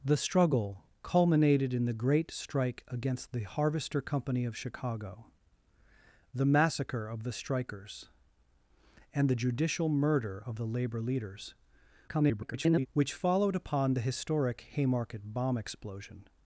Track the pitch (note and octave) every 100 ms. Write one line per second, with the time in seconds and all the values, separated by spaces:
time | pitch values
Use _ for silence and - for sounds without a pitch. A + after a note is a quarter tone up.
0 | C3+ D3 - F#3 F3 C3 G2+ G2 _ _
1 | - F3+ F3 D#3 D3+ C#3+ C3+ B2 A#2+ A2
2 | B2 D3+ E3 - - C#3+ B2+ B2 - B2
3 | C3 B2+ - B2 G#2 - D3+ D#3 - C#3+
4 | - C#3+ - B2 A#2+ A2+ B2 - B2+ A2+
5 | G2+ A2 A2+ _ _ _ _ _ _ _
6 | - _ _ B2 C3+ C#3+ D#3+ - C3+ B2
7 | G#2+ A2+ A#2+ - - C3 B2 G2+ G2+ -
8 | - _ _ _ _ _ _ _ _ -
9 | _ C#3+ C#3 B2 B2+ A#2+ D#3+ - D#3+ D3
10 | D3 D3+ A2+ F#2+ A2 A2+ A2+ A#2+ B2 A2+
11 | A2+ C3 G#2 G2+ - - _ - _ _
12 | _ D#3 D3 G#2+ G#2 B2 E3 E3 C3 D3
13 | C#3+ - F3+ F#3 G3+ F#3 - C#3+ C3+ B2+
14 | A2+ - - D#3 B2+ A#2 - - C3+ B2
15 | A#2 A2 G#2 A2+ C3 B2 G2+ - G#2 G2
16 | G2 F#2 - _